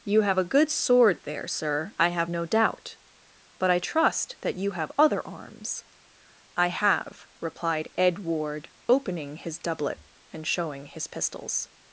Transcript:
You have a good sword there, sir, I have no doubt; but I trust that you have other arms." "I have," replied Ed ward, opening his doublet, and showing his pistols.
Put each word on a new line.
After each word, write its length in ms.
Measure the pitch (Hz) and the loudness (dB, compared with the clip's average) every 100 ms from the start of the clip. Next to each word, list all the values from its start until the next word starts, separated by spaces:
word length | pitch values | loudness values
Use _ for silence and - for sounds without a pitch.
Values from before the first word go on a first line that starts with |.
You 180 | - 214 | 4 2
have 180 | 208 185 | 4 2
a 40 | |
good 280 | 175 277 311 | 4 4 4
sword 540 | - - 247 226 160 | 0 2 6 6 4
there, 220 | - 151 - | -4 -8 -6
sir, 460 | - 156 147 175 - | -4 -2 -2 -4 0
I 100 | 175 | 0
have 220 | 175 165 | 2 -2
no 180 | 170 170 | -2 0
doubt; 520 | 220 220 - - - _ _ _ _ _ _ | 2 2 0 -14 -18 _ _ _ _ _ _
but 100 | 185 | 2
I 120 | 175 | 2
trust 560 | - 311 285 - - - | 0 2 2 0 -8 -6
that 120 | 180 | -6
you 160 | 170 196 | -2 -4
have 220 | 180 151 - | -4 -4 4
other 300 | 302 196 - | 4 4 -6
arms." 560 | 190 - - 214 - - _ _ _ - _ _ - | -12 -14 -12 -10 -12 -14 _ _ _ -20 _ _ -2
"I 120 | 175 | -2
have," 580 | 170 208 160 - - - _ | 0 0 0 -4 -16 -20 _
replied 480 | 165 - 165 156 156 - | -8 -4 -2 -2 -4 2
Ed 240 | 185 180 | 2 2
ward, 500 | 170 160 151 151 - _ - | -2 -2 -2 -6 -10 _ 4
opening 460 | 269 269 175 143 151 | 4 4 -6 -6 -8
his 220 | 170 156 | -10 -6
doublet, 420 | 170 160 143 - - _ _ | -6 -2 -2 -4 -12 _ _
and 140 | 160 156 | -8 -4
showing 400 | - 165 139 143 | -2 -4 -6 -12
his 220 | - - | -10 -8
pistols. 600 | - - - - - - _ _ | -6 -6 -6 -6 -6 -6 _ _